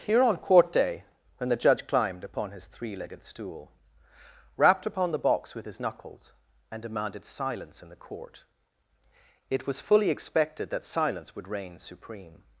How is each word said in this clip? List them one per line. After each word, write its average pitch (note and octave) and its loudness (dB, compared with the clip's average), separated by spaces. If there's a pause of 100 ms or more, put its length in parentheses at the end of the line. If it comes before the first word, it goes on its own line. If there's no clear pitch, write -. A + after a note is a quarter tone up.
Here A3+ 4
on A3+ 4
court F3 8
day F#2+ 2 (340)
when B2+ -4
the B2 4
judge C3 4
climbed G2 0
upon G2+ -6
his F#2+ -14
three A2 -10
legged F2+ -10
stool, E2 -12 (880)
rapped F3+ 4
upon F#3 -2
the D#3 -2
box - 2
with A2 -8
his G#2 -12
knuckles, - -8 (380)
and A2+ -8
demanded G#2+ -4
silence A2+ -8
in E2+ -18
the E2+ -16
court, - -14 (1080)
it C3 -2
was C#3 -4
fully G#3+ 4
expected D3+ -2
that G2+ -4
silence A#2+ -2
would F#2+ -10
reign F#2+ -8
supreme. F2+ -14 (180)